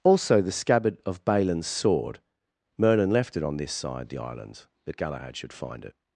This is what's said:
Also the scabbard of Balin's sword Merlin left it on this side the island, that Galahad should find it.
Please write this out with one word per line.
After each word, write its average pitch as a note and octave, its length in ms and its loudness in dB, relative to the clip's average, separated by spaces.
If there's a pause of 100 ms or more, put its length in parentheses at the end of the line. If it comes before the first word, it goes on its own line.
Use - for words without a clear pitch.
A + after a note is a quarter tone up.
Also F3+ 380 6
the F#2 100 -2
scabbard A2+ 540 2
of F#2 200 -6
Balin's F#2+ 420 2
sword B1+ 520 0 (640)
Merlin A2 300 4
left A#2+ 260 0
it D#2+ 60 -2
on D2 140 -4
this D2 140 -6
side B1+ 380 -8
the C2 80 -10
island, A#1 480 -12 (200)
that - 120 -10
Galahad C2 400 -8
should - 160 -14
find A#1 320 -12
it. - 80 -16 (220)